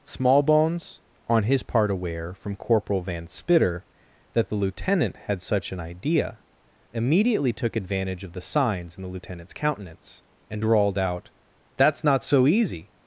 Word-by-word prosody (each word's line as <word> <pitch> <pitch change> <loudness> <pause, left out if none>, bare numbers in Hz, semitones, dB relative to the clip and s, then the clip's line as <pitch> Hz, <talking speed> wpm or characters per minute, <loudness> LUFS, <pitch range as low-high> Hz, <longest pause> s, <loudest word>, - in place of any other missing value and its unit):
Smallbones, 155 +6 +2 0.3
on 115 -2 +3
his 130 +4 +2
part, 110 -3 +1
aware 85 -2 -4
from 100 +1 -7
Corporal 105 -3 +1
Van 85 -2 -6
Spitter, 90 - +1 0.5
that 115 -1 +2
the - - -4
lieutenant 105 - 0
had 100 -3 -4
such 100 +1 -1
an 95 - -6
idea, 90 - -2 0.5
immediately 145 - +2
took 115 +1 -3
advantage 95 -2 -3
of 90 -3 -11
the 90 - -7
signs 95 - -1
in 95 - -12
the 90 - -7
lieutenant's 90 -1 -10
countenance, 105 - -5 0.3
and 105 0 -6
drawled 105 -3 +3
out, 90 -2 -2 0.5
"That's 155 +1 +3
not 135 -4 +4
so 130 0 +4
easy!" 165 - +1
105 Hz, 150 wpm, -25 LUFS, 90-135 Hz, 0.5 s, not